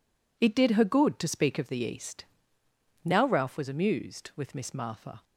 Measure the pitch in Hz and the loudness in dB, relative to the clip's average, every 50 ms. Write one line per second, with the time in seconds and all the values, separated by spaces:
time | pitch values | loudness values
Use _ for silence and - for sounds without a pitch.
0 | _ _ _ _ _ _ _ _ 233 233 214 269 254 247 214 208 233 185 - 269 | _ _ _ _ _ _ _ _ 0 2 4 4 4 4 6 4 4 4 4 4
1 | 294 214 135 _ - 160 - _ 156 135 - - 131 - 139 123 117 113 - - | 4 4 2 _ -6 -6 -2 _ 0 0 0 -4 -6 -6 -4 -4 -4 -6 -6 -10
2 | - - - - - _ _ _ _ _ _ _ _ _ _ _ _ _ _ _ | -14 -14 -14 -16 -20 _ _ _ _ _ _ _ _ _ _ _ _ _ _ _
3 | _ 165 170 202 262 277 202 143 131 131 - - 139 131 135 151 185 214 180 120 | _ 2 2 2 4 4 2 0 0 -2 -6 -8 -8 -6 -2 -2 0 0 0 -2
4 | - 92 - - _ - _ - 139 - - 131 123 - - 135 120 113 110 - | -4 -10 -14 -16 _ -16 _ -10 -12 -8 -8 -10 -10 -8 -8 -8 -8 -8 -10 -12
5 | - - - - _ _ _ | -14 -18 -18 -18 _ _ _